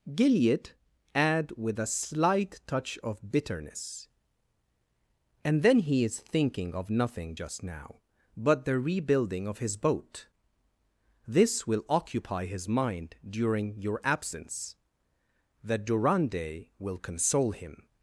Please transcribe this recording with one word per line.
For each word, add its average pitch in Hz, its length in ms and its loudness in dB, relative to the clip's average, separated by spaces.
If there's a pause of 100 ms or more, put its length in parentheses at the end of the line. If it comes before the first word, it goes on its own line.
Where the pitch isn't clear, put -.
Gilliatt 156 640 4 (400)
add, 156 440 2
with 110 200 -2
a 110 80 0
slight 185 800 0
touch - 380 -4
of 107 280 -6
bitterness, - 760 -4 (1400)
"And 151 180 2
then 240 180 8
he 143 240 4
is 110 160 0
thinking 120 540 0
of 92 160 -6
nothing 110 460 -2
just 80 300 -10
now 80 340 -10 (400)
but 131 280 2
the 131 140 0
rebuilding 135 680 0
of 107 120 -6
his 104 160 -4
boat. - 520 -2 (1000)
This 123 400 2
will 110 220 0
occupy 107 560 -2
his 95 240 -8
mind 107 480 -2 (120)
during 107 520 -2
your 104 240 -2
absence. - 720 -4 (840)
The 113 160 -2
Durande 107 1000 0
will 95 180 -4
console 107 540 0
him." - 380 -14 (140)